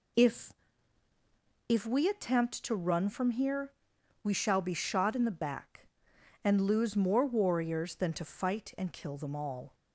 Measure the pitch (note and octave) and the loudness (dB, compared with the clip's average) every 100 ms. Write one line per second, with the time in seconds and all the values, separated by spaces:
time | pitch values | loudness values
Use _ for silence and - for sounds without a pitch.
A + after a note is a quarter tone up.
0 | _ - A#3+ - - - _ _ _ _ | _ 4 4 4 -18 -20 _ _ _ _
1 | _ _ _ _ _ _ - A#3 A3+ C4 | _ _ _ _ _ _ -2 -2 2 0
2 | E4+ G4+ - B3 A#3+ - - G#3 E3+ E3+ | 0 -2 0 0 0 -4 -4 -2 0 0
3 | G3+ - B3 A#3 C4+ C#4 C#4 _ _ _ | 0 0 -2 0 0 -2 -6 _ _ _
4 | _ _ G#3 G3 - F#3+ F3+ E3+ - G3+ | _ _ -4 -2 2 0 0 -4 -2 0
5 | G3+ A#3+ A#3 E3 D3+ C#3 - - _ _ | 0 2 0 0 -4 -4 -10 -20 _ _
6 | _ _ - _ G3+ G3+ G3 G#3+ A3+ G3+ | _ _ -20 _ 2 2 4 2 2 2
7 | F#3+ G#3+ C#4 A#3 F#3+ E3+ E3 D#3+ F3 - | 2 2 2 2 2 2 0 -2 -4 -2
8 | E3+ D#3+ D#3 - F#3 G#3 - - F#3 - | -4 -2 -10 -4 -4 -4 -8 -8 -8 -6
9 | D3+ C#3 C#3+ D3 D3 B2+ C3+ _ _ | -10 -6 -6 -6 -6 -8 -12 _ _